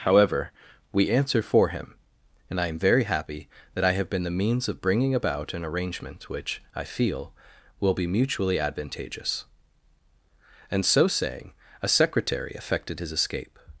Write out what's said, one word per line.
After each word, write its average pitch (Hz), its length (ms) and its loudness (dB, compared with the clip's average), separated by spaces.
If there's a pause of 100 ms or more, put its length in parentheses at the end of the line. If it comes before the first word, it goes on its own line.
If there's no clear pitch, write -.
However, 95 500 4 (400)
we 98 200 4
answer 123 320 2
for 101 260 4
him. - 260 -10 (540)
And 90 100 -4
I 87 80 0
am 80 120 -6
very 107 240 4
happy 78 440 -4 (280)
that 90 80 0
I 92 80 4
have 92 180 0
been 90 140 -2
the 87 80 -2
means 110 360 0
of 80 140 -6
bringing 120 320 2
about 78 400 -2
an 85 100 -6
arrangement 85 680 -6
which, - 320 -8 (140)
I 71 80 -6
feel, 71 500 -2 (460)
will 95 140 2
be 90 140 0
mutually 95 520 0
advantageous.' - 840 -6 (1200)
And 98 160 0
so 156 220 4
saying, - 460 -4 (280)
a - 60 -2
secretary 69 680 0
effected - 440 -4
his 82 120 -6
escape. - 480 -6 (220)